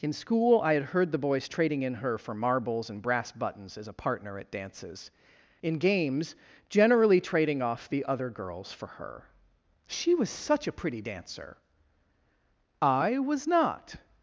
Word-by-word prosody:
In 150 0 -3
school 230 +4 +4
I 155 - +3
had 145 -2 +1
heard 180 +4 +1
the 160 - 0
boys 140 -2 -1
trading 155 -5 0
in 130 -1 -3
her 110 0 -3
for 115 +2 -10
marbles 115 0 -1
and 105 -1 -10
brass 120 0 -1
buttons 100 -5 -8
as 105 +1 -12
a 105 - -13
partner 100 0 -5
at - - -16
dances 95 -1 -11 0.5
in 160 -1 -2
games 165 -4 +1 0.3
generally 215 -3 +7
trading 155 -7 0
off 115 0 -3
the 140 -1 -2
other 130 -2 -3
girls 95 -4 -10
for - - -12
her. - - -14 0.6
She 345 0 +1
was - - 0
such 300 -1 -1
a - - -3
pretty 150 - -6
dancer! 105 -5 -11 1.2
I 140 - +3
was 285 +1 -1
not. 335 -1 +1
140 Hz, 165 wpm, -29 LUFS, 115-185 Hz, 1.2 s, generally